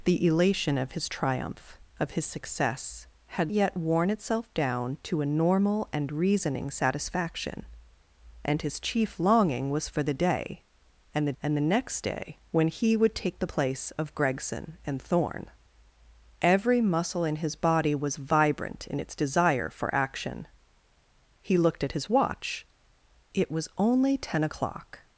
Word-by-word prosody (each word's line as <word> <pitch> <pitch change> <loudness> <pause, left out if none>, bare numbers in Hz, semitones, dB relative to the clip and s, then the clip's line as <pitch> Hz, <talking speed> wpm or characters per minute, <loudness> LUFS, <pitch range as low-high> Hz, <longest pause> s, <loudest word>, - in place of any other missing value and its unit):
The 175 -1 +3
elation 170 -3 +4
of 130 +1 -4
his 165 -2 -2
triumph, 130 -1 -4 0.2
of - - -2
his - - -2
success, - - -4 0.2
had 165 - -2
yet 200 -3 +1
worn 165 +2 +2
itself 225 +2 -3
down 130 -3 -1
to 165 -4 -2
a - - -1
normal 190 +8 +2
and 145 -1 -2
reasoning 160 -4 0
satisfaction, 145 +6 -2 0.8
and 150 +2 0
his 150 -2 -4
chief 225 -4 -1
longing 170 - +4
was 150 +2 -1
for 150 - -2
the 150 - 0
day, 175 +5 -1 0.5
and 150 0 +1
the 145 - 0
and 150 0 0
the 145 - +1
next 200 - +1
day, - - -6
when 160 -1 +4
he 225 +8 +2
would 225 0 +4
take 185 -1 -4
the 185 - -1
place 135 -6 -2
of 155 0 -5
Gregson 150 +4 -2
and 140 -4 -4
Thorne. 175 0 -1 0.9
Every 200 +8 +5
muscle 170 -3 +1
in 155 -1 -1
his 155 -1 -3
body 160 -3 +3
was 145 -1 -2
vibrant 150 +1 +1
in 140 - -4
its - - -7
desire 150 -1 +2
for - - -4
action. - - -2 1.0
He 185 - +3
looked 165 -3 +3
at 140 - -1
his 155 +1 -4
watch. 265 +5 +1 0.7
It 190 -6 +1
was 160 +2 -3
only 255 +7 +4
ten 160 -11 -2
o'clock. 155 - -5
160 Hz, 155 wpm, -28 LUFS, 145-185 Hz, 1.0 s, Every